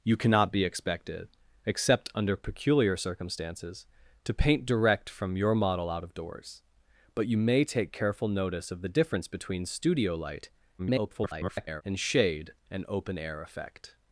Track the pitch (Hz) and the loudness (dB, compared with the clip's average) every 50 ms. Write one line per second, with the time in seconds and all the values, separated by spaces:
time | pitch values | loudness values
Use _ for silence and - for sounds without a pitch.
0 | _ 113 113 - - 117 113 107 104 98 - 101 95 87 - - _ 92 85 82 | _ 2 2 4 6 6 6 6 6 4 2 0 0 0 -2 -4 _ -4 -4 -4
1 | _ - 82 85 87 - _ _ _ _ _ _ _ 110 101 - - - 127 120 | _ -10 -10 -10 -12 -14 _ _ _ _ _ _ _ -4 -2 0 4 4 4 4
2 | _ - - 107 104 98 98 - - - - - - 143 147 143 113 98 92 90 | _ -6 -4 -2 0 0 -2 -2 -4 -10 -10 -4 0 2 4 4 4 2 2 0
3 | - 92 87 - 90 90 - - 82 82 85 - - 87 - - - _ _ - | -4 -6 -6 -6 -8 -8 -6 -6 -6 -8 -8 -10 -10 -12 -12 -14 -18 _ _ -20
4 | - - _ _ _ - 113 - - 147 151 143 127 123 123 110 110 110 104 - | -20 -20 _ _ _ -6 2 4 4 4 4 2 2 0 0 4 6 4 4 4
5 | - - - - 104 92 92 92 101 107 110 110 101 95 92 90 87 85 85 85 | 0 -14 -8 -6 -4 -2 0 2 2 4 4 4 2 2 0 0 -2 -4 -4 -6
6 | 85 85 _ 87 82 85 - - - - - - _ _ _ _ _ _ _ _ | -8 -8 _ -10 -10 -10 -12 -14 -14 -16 -18 -18 _ _ _ _ _ _ _ _
7 | _ _ _ 117 107 120 113 107 110 117 123 135 147 - - 123 101 80 - - | _ _ _ -2 0 2 2 4 4 4 4 4 2 2 0 -2 -2 -2 -4 -2
8 | 110 104 101 - 120 104 101 98 95 92 87 85 - - 92 87 87 92 87 151 | -2 -2 0 -2 -2 -2 0 0 0 -2 -4 -6 -6 -8 -8 -6 -8 0 2 2
9 | 160 - - 92 82 - - 92 - - 95 90 90 - - - - 165 180 147 | 2 2 0 -4 -4 -6 -10 -10 -6 -6 -4 -4 -4 -6 -8 -2 0 2 2 2
10 | 107 90 85 82 78 73 73 - - - _ _ _ _ _ - 92 92 127 131 | 2 0 -2 -4 -6 -8 -8 -10 -14 -18 _ _ _ _ _ -4 0 0 2 2
11 | 107 - - - 107 - - 78 85 95 - - - - 78 76 _ 98 98 92 | 0 -2 -2 -4 -4 -4 -2 -4 -6 -4 -6 -6 -8 -8 -10 -8 _ -6 -4 -4
12 | - - - 139 110 90 80 76 78 - - _ _ _ - 95 - - 101 98 | -2 2 2 4 4 4 0 -2 -8 -12 -16 _ _ _ -8 -8 -6 -4 -4 -4
13 | - - 95 80 78 80 78 76 82 - - - 73 - _ - - - _ _ | -4 -4 -6 -6 -6 -6 -8 -8 -10 -10 -10 -12 -12 -12 _ -20 -20 -20 _ _
14 | _ _ | _ _